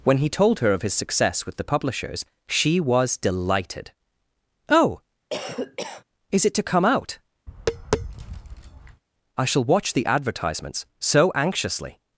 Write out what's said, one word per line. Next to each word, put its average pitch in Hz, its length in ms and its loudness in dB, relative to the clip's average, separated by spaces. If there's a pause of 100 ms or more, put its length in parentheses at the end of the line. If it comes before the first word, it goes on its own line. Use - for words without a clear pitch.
When 135 140 6
he 147 120 0
told 214 300 2
her 107 140 4
of 92 80 0
his 101 120 -2
success - 520 -2
with - 120 -10
the - 60 -6
publishers, - 640 -4 (220)
she 160 320 2
was 127 380 2
delighted. 92 760 -2 (800)
'Oh, 285 320 4 (1300)
is 190 140 2
it 202 100 2
to 202 80 2
come 180 220 2
out? - 340 0 (2250)
I 131 80 0
shall 127 180 0
watch 156 300 2
the 127 120 0
advertisements 104 800 -4 (140)
so 156 340 4
anxiously. 123 640 -4 (200)